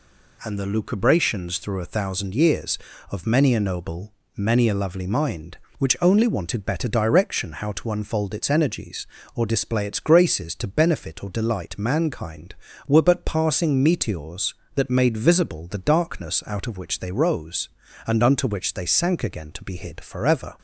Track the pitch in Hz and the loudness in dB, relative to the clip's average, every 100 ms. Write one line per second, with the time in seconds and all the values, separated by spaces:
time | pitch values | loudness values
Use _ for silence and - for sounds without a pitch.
0 | _ _ _ _ 110 101 98 107 - 107 | _ _ _ _ -6 -4 0 -2 -2 -2
1 | 117 165 - 101 87 - - 95 87 107 | 2 2 0 -4 -6 -6 -6 -6 -4 -4
2 | 98 92 98 104 165 95 78 - - - | -4 -4 -4 0 2 0 -4 -10 -10 -20
3 | - 95 110 123 143 117 101 90 85 82 | -8 -4 2 4 4 4 0 -2 -6 -8
4 | 101 _ _ - 101 123 117 101 98 92 | -10 _ _ -4 2 4 4 2 -2 -4
5 | 92 117 151 85 82 - - - 135 - | -2 0 0 -4 -10 -16 -20 -4 -2 2
6 | 175 202 233 123 85 113 104 95 117 110 | 4 4 2 0 -2 -4 -4 -2 0 2
7 | 110 151 - - 87 76 107 104 117 107 | 4 4 2 -4 -8 -6 -6 -4 -4 -4
8 | 101 107 101 104 - 151 143 - 85 - | -2 -2 -2 -4 0 2 0 -2 -10 -12
9 | - - - - 113 113 - 110 104 - | -14 -18 -10 -4 0 -2 -2 -2 -2 -6
10 | - 165 180 - 85 - 107 - 165 156 | 6 6 6 0 -6 -6 -4 2 2 2
11 | - - 98 113 113 101 85 - 107 151 | -4 -8 -6 -2 0 -2 -4 -4 0 0
12 | 160 - 82 80 87 - - - - 147 | 0 -4 -8 -10 -16 -18 -20 -18 4 6
13 | 156 175 - 160 160 - 165 135 143 175 | 6 4 2 2 0 0 2 4 4 2
14 | - 87 76 90 - - _ - 135 127 | 0 -4 -6 -6 -8 -8 _ -4 0 2
15 | 127 110 123 175 160 78 87 101 117 160 | 2 4 4 4 0 -4 -6 -4 2 2
16 | 165 - 82 - - 104 117 95 87 - | 0 -8 -6 -6 -4 -6 -4 -8 -8 -6
17 | 92 95 170 110 76 - - _ _ - | -4 0 0 0 -4 -8 -10 _ _ -12
18 | - 113 123 139 123 101 - - 87 - | -2 2 4 4 2 -2 -4 -6 -2 0
19 | 175 180 107 82 78 - - 92 85 80 | 0 0 -2 -4 -10 -10 -8 -8 -8 -10
20 | - 87 120 160 - - | -12 -2 0 0 -2 -12